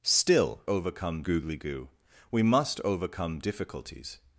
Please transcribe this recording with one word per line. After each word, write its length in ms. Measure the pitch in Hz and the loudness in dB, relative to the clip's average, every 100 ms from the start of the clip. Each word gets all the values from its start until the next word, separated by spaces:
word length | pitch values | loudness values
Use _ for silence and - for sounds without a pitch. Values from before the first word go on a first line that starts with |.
"Still," 580 | - - - 170 78 - | 2 2 6 6 4 -2
overcome 580 | - 98 90 - 90 80 | -2 0 0 -4 -4 -4
Googly 340 | 90 82 80 76 | 0 0 0 -6
Goo, 320 | 76 67 64 _ _ - _ | -6 -8 -10 _ _ -20 _
"we 120 | 117 | 2
must 380 | 110 127 147 - | 4 4 2 -4
overcome 580 | 101 92 87 - 85 80 | -2 -2 -2 -4 -4 -4
difficulties. 800 | 101 - 90 69 - 62 - - _ | -6 -6 -8 -8 -12 -16 -16 -18 _